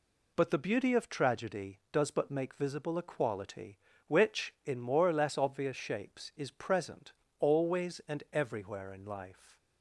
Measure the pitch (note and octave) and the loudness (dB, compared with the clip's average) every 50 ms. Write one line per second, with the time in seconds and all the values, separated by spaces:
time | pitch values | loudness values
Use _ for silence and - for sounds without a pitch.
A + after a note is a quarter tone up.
0 | _ _ _ _ _ _ _ - E3+ - - D#3 C3+ F3+ A3 B3+ C4 B3+ B3 A#3 | _ _ _ _ _ _ _ 2 2 4 2 -2 2 2 2 2 4 4 2 2
1 | - _ - - D3+ C3 A#2+ A2+ A#2 G#2+ - G#2 G2 G2 F#2+ _ _ _ - D3+ | 0 _ 0 2 4 4 4 2 -4 -6 -6 -6 -8 -8 -10 _ _ _ 2 2
2 | D3 C#3+ - D3+ C#3+ - C#3+ C3+ C3 B2+ - - C#3+ C#3 C3+ D3+ - E3+ E3 F3 | 2 2 0 -2 -2 0 -2 -4 -4 -6 -4 -4 -4 -2 -2 -4 -4 -4 -4 -4
3 | E3+ - - - D3+ A#2+ G#2 F#2+ G2 - - - G2+ G2 G#2+ _ _ _ _ _ | -6 -6 -4 0 0 0 0 -2 -6 -10 -12 -14 -14 -14 -16 _ _ _ _ _
4 | _ _ C#3 E3+ G#3+ G#3+ - - - - _ _ _ - C3 B2 A#2+ B2 C3 D#3 | _ _ 6 6 6 4 2 -6 -6 -8 _ _ _ -6 -6 -4 -2 2 4 4
5 | F3+ F3+ D#3+ D3+ D3 D3 - D3+ C#3 C3+ C3+ - C#3 C3+ B2+ - - - C3 G#2 | 4 4 4 2 0 0 2 0 0 0 0 -4 -6 -6 -6 -8 -6 -4 -4 -6
6 | - - _ - - - _ - - F#2+ _ _ - - F#3+ F3+ - - - - | -6 -12 _ -16 -16 -16 _ -10 -10 -10 _ _ -2 0 0 0 0 -4 -12 -16
7 | - - _ _ _ _ _ _ - D3 D3+ D#3+ E3+ E3 F3+ F3+ F3 F3 E3+ - | -18 -20 _ _ _ _ _ _ 4 4 6 4 4 2 0 0 -2 -4 -8 -12
8 | - - D3+ D3 - _ - D3+ D3 A2+ A#2+ A2 G2 G2+ G#2+ G2 F#2+ F#2+ F#2+ F#2+ | -8 -8 -8 -8 -8 _ -2 -2 -2 0 -4 -8 -8 -8 -8 -8 -8 -10 -12 -12
9 | G2 G#2 G2+ G2 F#2 F#2+ F#2+ - - - - _ _ _ _ _ | -8 -8 -8 -8 -8 -12 -16 -20 -20 -20 -20 _ _ _ _ _